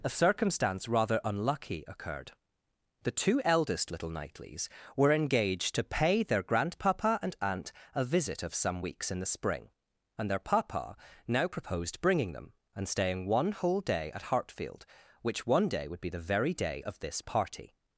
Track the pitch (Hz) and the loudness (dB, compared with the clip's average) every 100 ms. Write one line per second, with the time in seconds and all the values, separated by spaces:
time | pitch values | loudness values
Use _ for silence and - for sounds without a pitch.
0 | 135 - 170 208 208 - 110 95 - 113 | -4 4 4 4 0 2 0 0 2 2
1 | 110 110 107 101 113 147 - 85 - - | 4 2 0 0 -2 -2 -6 -8 -8 -10
2 | 90 73 65 - _ _ _ _ _ _ | -8 -8 -10 -20 _ _ _ _ _ _
3 | - - - 269 170 165 156 90 - 82 | -4 0 2 2 4 2 2 -2 -2 -4
4 | 82 80 73 - - 82 - - - - | -4 -4 -6 -10 -12 -10 -10 -10 -10 2
5 | 143 156 151 127 101 92 - - - - | 4 4 4 4 4 0 0 -2 -2 2
6 | 156 208 220 104 92 113 156 - 196 185 | 4 4 2 0 2 2 2 0 0 2
7 | 220 220 185 - 196 185 - - - 135 | 0 0 -2 -2 -2 -2 -6 -14 -6 -2
8 | 123 170 127 76 85 - 95 90 92 - | 2 2 0 -4 -4 -2 0 0 -4 -6
9 | - 92 92 - 104 73 53 _ _ _ | -4 -2 -2 -2 -2 -2 -6 _ _ _
10 | _ - 104 98 - 202 - 78 57 - | _ -6 -2 -2 2 2 2 -6 -6 -12
11 | - - - 123 180 - - 90 87 - | -20 -14 -2 0 0 -4 -4 -4 -4 0
12 | 180 180 101 65 64 _ _ 104 98 - | 2 2 0 -6 -14 _ _ -6 -4 0
13 | 92 92 92 113 175 208 175 190 - 87 | 0 0 2 2 2 0 0 0 0 -2
14 | 78 - - 127 - - 67 - - - | -2 -8 -2 -2 -2 -8 -8 -8 -20 -20
15 | - _ 117 104 - 143 196 95 73 85 | -20 _ -4 -2 2 4 4 0 -4 -6
16 | 87 87 85 101 139 185 85 69 - - | -4 -4 0 0 2 0 -2 -2 -8 -8
17 | 76 - - 113 95 - - _ _ | -8 -8 -2 -2 -2 -6 -16 _ _